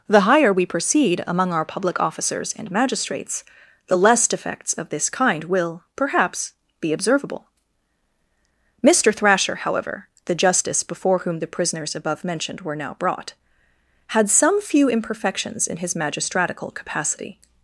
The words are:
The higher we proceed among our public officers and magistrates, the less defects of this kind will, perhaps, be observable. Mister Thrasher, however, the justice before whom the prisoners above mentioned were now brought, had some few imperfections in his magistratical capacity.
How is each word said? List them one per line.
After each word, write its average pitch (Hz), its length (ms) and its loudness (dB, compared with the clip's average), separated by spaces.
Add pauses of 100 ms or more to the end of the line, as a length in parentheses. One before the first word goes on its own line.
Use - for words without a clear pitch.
The 202 140 8
higher 240 300 6
we 180 140 2
proceed 175 600 0
among 180 260 0
our 156 120 0
public - 340 -4
officers - 540 -4
and - 180 -10
magistrates, - 720 -4 (440)
the 185 100 2
less 220 300 6
defects - 460 -4
of 165 160 -8
this - 200 -4
kind 190 360 0
will, 170 380 -2 (120)
perhaps, 269 560 -2 (280)
be 156 140 -2
observable. 208 540 -2 (1300)
Mister 302 300 6
Thrasher, 202 440 2
however, - 520 -6 (180)
the 180 100 0
justice - 480 0
before 185 360 0
whom 170 200 -4
the 165 80 -6
prisoners 165 480 -4
above 151 280 -4
mentioned 170 380 -6
were 156 140 -6
now 147 240 -8
brought, - 340 -2 (760)
had 214 220 2
some 381 320 4
few 285 280 4
imperfections 220 800 -4
in 175 100 -6
his 175 160 -6
magistratical 165 800 -4
capacity. - 680 -8 (240)